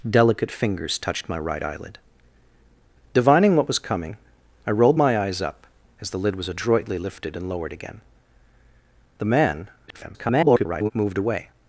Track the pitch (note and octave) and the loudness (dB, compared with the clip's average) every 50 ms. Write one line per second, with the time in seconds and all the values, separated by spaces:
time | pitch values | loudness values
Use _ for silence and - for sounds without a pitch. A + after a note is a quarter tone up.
0 | - A#2 G#2 A#2 A#2 A#2 G#2+ - - - - - B2 G#2+ F#2+ E2+ E2 D2+ - - | -4 2 4 6 6 6 4 2 -4 -8 -4 -4 -2 -2 -2 -4 -4 -6 -8 -6
1 | - - E2+ - - - F2 E2 D#2 E2 D2+ D2 D2 D2+ D2 D2 - - - - | -4 -6 -6 -6 -6 -8 -8 -6 -4 -6 -6 -6 -6 -8 -8 -10 -14 -16 -18 -20
2 | _ _ _ _ _ _ _ _ _ _ _ _ _ _ _ _ _ _ _ _ | _ _ _ _ _ _ _ _ _ _ _ _ _ _ _ _ _ _ _ _
3 | _ _ - B2+ A#2+ C3+ C#3+ E3+ G3+ G#3 F3+ D3+ C#3 - B2+ - - - A2 F2 | _ _ 0 4 6 6 6 6 6 6 4 4 2 0 -4 -6 -4 -4 -6 -6
4 | E2 D#2+ G#2 - _ _ _ _ _ _ _ _ _ G#2 G#2+ G#2+ A#2 B2 D#3 D#3 | -6 -10 -12 -16 _ _ _ _ _ _ _ _ _ -4 2 4 4 6 6 4
5 | D3 C3+ A#2 G#2+ G2 G2 F#2 F#2 G2 D2 - _ - _ _ _ _ _ _ _ | 4 2 2 0 -2 -2 -4 -4 -6 -6 -8 _ -20 _ _ _ _ _ _ _
6 | - - - F#2+ F#2+ G#2 F#2 F#2 F2 F2 F2 F2+ F#2+ A#2 A#2 A2+ - A2+ G2 F2 | -12 -8 -6 -2 -2 -2 -2 -2 -8 -8 -8 -4 0 2 2 2 2 -2 -6 -6
7 | F2+ F#2+ - - - E2 E2 F2 F2+ F#2 F2+ F2 E2 D2 - - - - - - | -6 -8 -10 -8 -12 -10 -8 -8 -8 -6 -6 -6 -6 -8 -10 -12 -14 -16 -16 -18
8 | _ _ _ _ _ _ _ _ _ _ _ _ _ _ _ _ _ _ _ _ | _ _ _ _ _ _ _ _ _ _ _ _ _ _ _ _ _ _ _ _
9 | _ _ _ _ G#2 G#2 A#2+ C#3+ D#3 G2 D2 D#2 F#2+ G#2 - _ _ - - - | _ _ _ _ -2 0 2 2 2 2 0 -6 -10 -16 -20 _ _ -20 -20 -18
10 | - - - - - - A#2+ C#3+ D#3+ D3+ B2 A#2 - D#2+ F2 D#2+ G#2 G#2+ - A2+ | -18 -18 -16 -6 -2 0 2 2 4 4 4 4 2 -2 -2 -2 -2 -2 0 0
11 | G#2 G2+ F#2 G2 G2 A#2 A2 F2 - - _ _ _ | 0 0 0 -2 -2 0 -2 -4 -6 -10 _ _ _